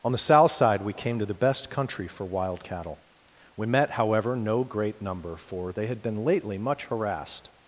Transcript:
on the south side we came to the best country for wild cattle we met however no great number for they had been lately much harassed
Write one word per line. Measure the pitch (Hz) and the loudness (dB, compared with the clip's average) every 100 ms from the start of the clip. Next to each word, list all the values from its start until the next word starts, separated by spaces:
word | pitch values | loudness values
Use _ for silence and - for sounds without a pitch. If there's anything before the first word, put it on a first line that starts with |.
on | 120 | 0
the | 123 | 0
south | - 151 165 | 6 8 8
side | - 120 101 | 6 4 4
we | 101 | -2
came | - 120 117 | -4 -4 -2
to | 104 | -4
the | |
best | 95 131 135 - | 0 0 0 -6
country | - 135 - 90 | -4 -4 -6 -10
for | - | -8
wild | 95 92 92 90 | -4 -2 -2 -6
cattle | - 87 85 76 _ _ _ - - - | -8 -8 -8 -12 _ _ _ -20 -16 -6
we | 110 | 2
met | 131 143 | 2 2
however | - 110 110 110 127 | 2 2 4 2 -2
no | 107 117 | 0 0
great | 127 107 104 107 | 0 -2 -2 -2
number | 101 92 85 | -6 -6 -8
for | 80 - 92 90 | -10 -8 -6 -6
they | 92 110 | -4 -4
had | 117 | -4
been | 113 107 | -4 -2
lately | 120 185 107 98 | 0 0 0 -4
much | 117 143 | -2 -4
harassed | - 117 104 82 71 - - _ | -4 -2 -2 -4 -6 -10 -12 _